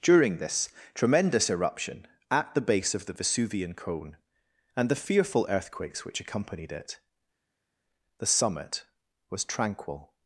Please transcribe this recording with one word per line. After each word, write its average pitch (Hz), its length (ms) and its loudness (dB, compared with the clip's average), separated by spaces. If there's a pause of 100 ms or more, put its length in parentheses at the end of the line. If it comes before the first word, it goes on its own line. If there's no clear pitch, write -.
During 147 360 6
this - 320 -4 (260)
tremendous 135 540 4
eruption - 580 -2 (240)
at 143 240 0
the 143 60 4
base 104 340 2
of 98 100 -4
the 95 80 -8
Vesuvian 92 640 -2
cone, 80 420 -8 (580)
and 123 140 0
the 135 60 4
fearful 180 520 2
earthquakes - 580 -4
which - 140 -8
accompanied 87 520 -8
it, - 280 -12 (1200)
the 104 80 -6
summit - 580 -2 (460)
was - 160 -6
tranquil. 101 680 -6 (140)